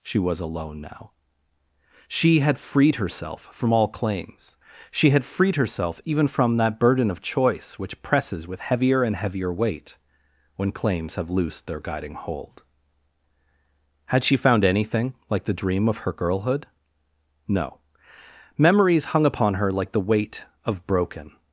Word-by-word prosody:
She 110 - -1
was 90 -3 -1
alone 80 -3 -8
now: 75 - -16 1.0
she 165 -1 +4
had 145 -2 +2
freed 140 +1 +3
herself 95 -7 -6
from 115 -1 -1
all 110 -2 +4
claims, 105 -5 -6 0.4
she 155 - +5
had 140 -2 +3
freed 190 +3 +2
herself 95 -10 -1
even 155 -2 +2
from 120 -3 +2
that 115 -1 +1
burden 120 -2 +4
of 90 - -8
choice - - -1
which - - -9
presses 80 +1 -1
with 90 +1 -10
heavier 130 +1 +2
and 110 -4 -1
heavier 95 -3 -4
weight 105 -5 -4 0.6
when 100 0 -2
claims 85 -6 -3
have 90 -3 -5
loosed 90 -3 -3
their - - -7
guiding - - -8
hold. - - -10 1.4
Had 130 - +1
she 135 +2 +5
found 120 -5 +4
anything 110 +6 +1
like 100 -3 -1
the 105 - -2
dream 95 +4 0
of 110 0 -2
her 90 - -4
girlhood? 95 - -2 0.8
No. 95 -4 -2 0.8
Memories 170 0 +6
hung 155 -1 +2
upon 105 -8 +2
her 100 +1 0
like 95 0 -3
the 110 - +1
weight 105 +1 -1 0.2
of 95 -5 -5
broken 90 -3 -2
110 Hz, 155 wpm, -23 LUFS, 95-130 Hz, 1.4 s, Memories